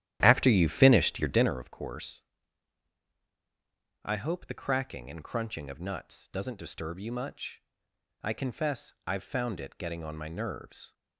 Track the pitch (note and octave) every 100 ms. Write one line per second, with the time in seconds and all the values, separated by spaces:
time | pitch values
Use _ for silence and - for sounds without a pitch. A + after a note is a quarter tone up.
0 | _ _ G#2 B2+ C3+ G#2 D#2+ - C3+ A2
1 | - - D2 G#2+ B2 C2 - - C2+ B1
2 | - - _ _ _ _ _ _ _ _
3 | _ _ _ _ _ _ _ _ _ _
4 | - G#2 A#2+ F3 - - - C3+ C3 C#2
5 | B1 D#2+ - A#2+ A2 - C#2 C#2 F#2 F2+
6 | - - - F#2 A2+ G2+ E2+ - D#2+ F2
7 | G#2+ B2 C#3+ - - - _ _ _ _
8 | _ _ G#2+ A2+ C3 - D#3 C#3 - _
9 | - G2 - C3 B2 F2+ C#2 _ E2+ E2+
10 | D#2 D#2 D#2 E2+ A2 C2 - - - _
11 | _